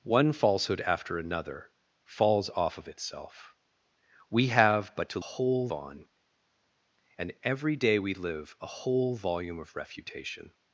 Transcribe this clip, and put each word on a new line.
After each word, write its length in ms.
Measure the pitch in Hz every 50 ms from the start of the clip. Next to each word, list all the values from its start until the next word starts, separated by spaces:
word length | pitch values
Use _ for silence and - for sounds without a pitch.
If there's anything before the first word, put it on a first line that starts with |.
| _
One 300 | - 110 127 143 151 147
falsehood 480 | - - 107 98 95 - - 98 -
after 380 | - 90 87 - - - 92 82
another 500 | 82 85 87 82 76 76 69 73 - _ _ _ _ _ _ _ _
falls 460 | - - - 110 107 107 104 95 -
off 300 | - 92 87 78 - -
of 80 | 82
itself. 640 | 82 76 - - - 76 73 73 - - - - - _ _ _ _ _ _ _ _ _ _ _ _ _ - - _
We 160 | 104 117 131
have 440 | 127 117 120 110 107 107 107 98 - _
but 160 | - 87 -
to 100 | - 92
whole 480 | - - - - 131 127 127 127 123 120
on, 380 | 95 73 71 69 71 73 - _ _ _ _ _ _ _ _ _ _ _ _ _ _ _ _ _ _ _ _ _ _
and 160 | - 87 87 - _
every 340 | - 127 135 135 147 156 151
day 220 | 131 123 113 107 104
we 140 | 98 98
live 440 | 95 92 87 87 80 76 76 - - _
a 60 | -
whole 480 | - - - - 131 127 131 127 127 123
volume 440 | 113 101 92 87 87 90 87 85 82
of 160 | 78 - -
refutation. 760 | 73 69 - - - 80 - - 73 - - - - 80 80 _ _ _ _